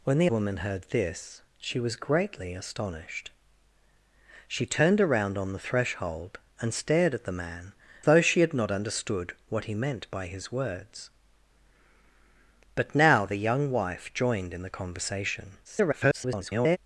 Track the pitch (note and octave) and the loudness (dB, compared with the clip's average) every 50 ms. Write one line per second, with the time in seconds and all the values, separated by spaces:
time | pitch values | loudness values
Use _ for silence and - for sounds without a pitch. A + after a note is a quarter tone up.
0 | _ C3+ C3+ D3+ F3 F3 A#2 A2 G#2 G2+ G2 E2+ E2+ G2+ G2 F#2 - - - B2 | _ 2 4 4 4 4 4 2 2 0 -2 -2 -2 -4 -4 -4 -4 -2 0 0
1 | F#2+ E2 E2+ - - - - - _ _ _ _ - - - B2+ A#2+ A#2+ A2+ - | 0 0 -2 -8 -12 -16 -18 -20 _ _ _ _ -10 -6 -4 -2 -2 -2 -4 -6
2 | - - C#3 E3+ G3 G3+ - - F#2 F2+ F2+ F2+ - - - - G#2+ G2 E2 D#2+ | -2 0 2 2 2 -2 -6 -10 -8 -8 -8 -8 -10 -10 -6 -4 -4 -4 -4 -8
3 | E2 - - - - - _ _ _ _ _ _ _ _ _ _ _ _ _ _ | -12 -10 -10 -10 -10 -12 _ _ _ _ _ _ _ _ _ _ _ _ _ _
4 | _ _ _ _ _ - - - - _ - - B2 - - - D3+ F3 G3+ G#3 | _ _ _ _ _ -20 -20 -20 -14 _ -4 -4 -4 -2 2 4 6 6 6 6
5 | G3+ D#3+ C3 A2 G2+ G2 G2 G2+ F#2+ F#2+ F#2+ F#2 - - - B2 B2 - - - | 6 4 4 2 2 0 0 -2 -4 -4 -6 -6 -6 0 0 0 2 0 -4 -4
6 | F#2 F2 D#2+ D#2+ E2+ F#2 - - _ _ _ - - A#2 - - - - D3+ E3 | -6 -6 -6 -6 -10 -12 -16 -20 _ _ _ -6 -4 -4 -4 -4 0 2 4 4
7 | F3+ E3 C3 A2 - - F2+ F2+ F2 E2+ E2+ F2 F2+ F#2+ - _ - - - - | 4 2 0 -2 -4 -6 -6 -4 -6 -8 -10 -12 -12 -16 -20 _ -20 -20 -20 0
8 | - F3+ E3 E3+ E3 - - F3+ E3+ D#3+ - B2+ A2 G2+ G2+ G2 G#2 A2 - - | 4 6 8 8 6 6 4 4 4 4 4 0 0 0 0 -2 -2 -4 -6 -6
9 | - - A2 F2+ F2+ - - _ _ _ B2 A2 G2 - G#2+ G#2 B2 D3 C3+ G2 | -4 -2 -4 -4 -4 -6 -12 _ _ _ -6 -4 -4 -4 -4 -4 -2 -4 -4 -6
10 | - - - F#2+ F#2 F2 F#2 G2 F#2 - A#2 B2+ C3+ A2+ F2 F#2 - - - - | -10 -10 -10 -8 -8 -8 -10 -12 -10 -8 -6 -4 -4 -4 -6 -8 -10 -16 -18 -18
11 | - - _ _ _ _ _ _ _ _ _ _ _ _ _ _ _ _ _ _ | -18 -20 _ _ _ _ _ _ _ _ _ _ _ _ _ _ _ _ _ _
12 | _ _ _ _ _ _ _ _ _ _ _ _ - _ _ - A#2+ - - C#3 | _ _ _ _ _ _ _ _ _ _ _ _ -20 _ _ -4 -4 0 4 6
13 | D#3 D#3+ C#3 A2 G2 F#2+ G#2 G2+ G#2 A2 A#2+ C#3 D3 C#3 B2 A#2 G2 F2+ F2+ - | 8 8 8 6 4 0 -2 -2 0 0 0 0 0 0 0 0 0 -2 -4 -8
14 | - - _ - B2+ B2 A#2 G2 F#2 F2+ F2+ F2 F2+ F#2 - - G2 F2+ F2 - | -12 -12 _ -2 0 0 0 0 -4 -6 -8 -8 -10 -10 -8 -8 -8 -8 -6 -6
15 | - - G2+ G2 G#2 - - - - F#2 G2 - _ - - - G#3 D#3+ C3 - | -6 -6 -6 -4 -4 -6 -6 -8 -12 -16 -20 -20 _ -8 -2 0 0 0 0 2
16 | - C#3 - - - B2+ A2+ G2 F#2 - G2 A2+ B2 D3 F3 - - | 2 2 2 2 -4 -4 -4 -4 -6 -4 -2 0 2 2 2 0 -2